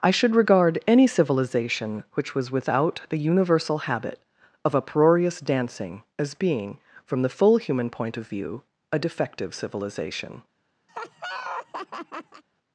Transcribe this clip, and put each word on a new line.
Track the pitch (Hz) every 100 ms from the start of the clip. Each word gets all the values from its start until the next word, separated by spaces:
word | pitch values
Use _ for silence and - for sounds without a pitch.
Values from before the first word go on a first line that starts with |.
I | 185
should | 190 240
regard | 226 214 190 175 160 -
any | 240
civilization | 262 - 147 131 127 123 117 - 110 107 -
which | - 131
was | 139 127
without | 131 139 127 160 - -
the | 160
universal | 151 180 180 160 - 151
habit | - 117 - - _ _ _ _
of | 143
uproarious | 139 - 151 156 170 175 170
dancing | 143 135 123 - 95 95 _ -
as | 147
being, | - 190 131 101 - _ -
from | _ 127
the | 127
full | - 202 226
human | - 131 120
point | - 117 117
of | 110
view, | 101 80 117 _ _ _
a | 147
defective | 165 - 143 - 95
civilization. | - 107 107 101 - 87 - - - _ _ _ _ _ 453 440 _ 719 539 494 466 - - 381 - 330 311 - - _ _ _